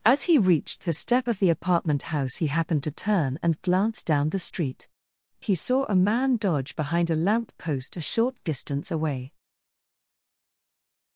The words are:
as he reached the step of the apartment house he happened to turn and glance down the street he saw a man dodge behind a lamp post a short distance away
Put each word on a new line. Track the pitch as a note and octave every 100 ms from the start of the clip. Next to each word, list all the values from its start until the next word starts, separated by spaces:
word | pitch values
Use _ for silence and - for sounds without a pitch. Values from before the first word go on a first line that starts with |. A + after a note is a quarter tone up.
as | G#3+ C#4+
he | - D#4
reached | F#3 E3+ - -
the | F3
step | D#3+ - B3 B3
of | G#3
the | F#3
apartment | E3 F3+ F3 D#3+ C#3+
house | - D3+ C3 -
he | D3+
happened | D3+ D#3+ D3+
to | D3+
turn | - - G3+ C3+ C3
and | E3+ D#3
glance | - F3+ A3 G#3+
down | - D3 D3+
the | F#3
street | - - C#3 - - _ _ _ _ _
he | - F#3
saw | - C4 -
a | F#3
man | G3 A#3 C4+ A#3+
dodge | G3+ D3 C3+ -
behind | C#3+ E3+ E3
a | D#3
lamp | F3 A3+ A3+ -
post | E3 C#3 - -
a |
short | - - A#3+ -
distance | - D3 - C#3+ -
away | E3 D#3 C3 C3 _ _ _ _ _ _ _ _ _ _ _ _ _ _ _ _ _ _